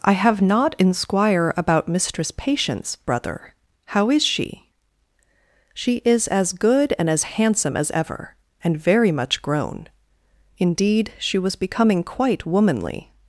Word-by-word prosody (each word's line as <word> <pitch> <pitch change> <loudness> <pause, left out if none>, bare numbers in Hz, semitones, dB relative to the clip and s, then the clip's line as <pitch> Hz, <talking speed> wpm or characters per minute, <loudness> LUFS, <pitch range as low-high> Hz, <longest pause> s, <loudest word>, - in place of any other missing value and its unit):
"I 200 - +5
have 210 +1 +2
not 225 +11 +3
inquire 185 -1 +2
about 165 -3 +1
Mistress 170 -2 -2
Patience, 285 +1 -3
brother; - - -5 0.3
how 205 +1 +1
is 300 +2 +4
she?" - - -3 1.1
"She 245 -1 -2
is 235 -1 +3
as 190 -1 0
good 250 +10 +2
and 170 -1 0
as 155 -1 +2
handsome 220 0 0
as 150 0 -1
ever, 160 0 -6 0.3
and 170 -2 0
very 190 +6 +3
much 130 -4 -1
grown; 145 0 -4 0.7
indeed, 200 +5 +1
she 195 - -1
was 190 0 -2
becoming 195 -1 +1
quite 240 -4 -2
womanly." 200 +5 -1
195 Hz, 135 wpm, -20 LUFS, 170-225 Hz, 1.1 s, I